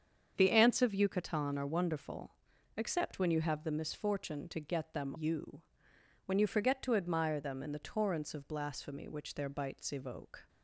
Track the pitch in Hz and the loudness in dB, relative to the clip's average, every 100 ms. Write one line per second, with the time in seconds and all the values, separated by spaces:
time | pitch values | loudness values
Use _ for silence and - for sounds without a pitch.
0 | _ _ _ - 190 220 233 - 247 196 | _ _ _ 4 6 8 6 6 2 4
1 | 202 185 - 160 143 143 143 160 175 151 | 2 2 -2 -2 0 0 0 0 0 -2
2 | - - - _ _ _ _ - 226 - | -6 -8 -10 _ _ _ _ -6 -2 0
3 | - - 180 160 160 156 156 151 156 - | -2 2 4 4 2 0 0 -2 -2 -2
4 | 208 196 - 147 170 160 147 165 156 151 | -2 -2 -4 -8 -6 -8 -2 -4 -2 -4
5 | 139 156 156 165 - 165 _ _ _ - | -4 -2 0 0 -4 -14 _ _ _ -20
6 | _ _ - 196 208 214 220 262 - 220 | _ _ -2 2 4 2 0 0 2 0
7 | 175 165 160 151 143 131 143 147 - 214 | 2 0 2 0 -2 -4 -4 -6 -4 0
8 | 208 165 151 151 - 151 147 - - 139 | 2 0 -2 -8 -6 -4 -4 -6 -8 -8
9 | - 151 - - 143 143 139 - - 139 | -6 -8 -8 -6 -4 -4 -4 -6 -6 -6
10 | 135 95 - - - _ | -6 -8 -10 -18 -18 _